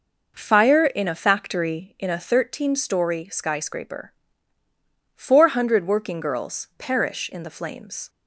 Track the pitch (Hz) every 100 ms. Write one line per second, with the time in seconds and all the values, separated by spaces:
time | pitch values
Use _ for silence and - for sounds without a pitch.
0 | _ _ _ - - 208 233 302 320 -
1 | 190 165 208 202 - 180 165 160 190 _
2 | 185 170 - 240 - - 285 277 - 185
3 | 170 165 185 - 160 151 - - - -
4 | - _ _ _ _ _ _ _ _ _
5 | _ _ - 269 320 247 240 220 175 208
6 | 214 165 151 123 87 - - _ - 254
7 | 165 - - 175 160 - 170 - - -
8 | - _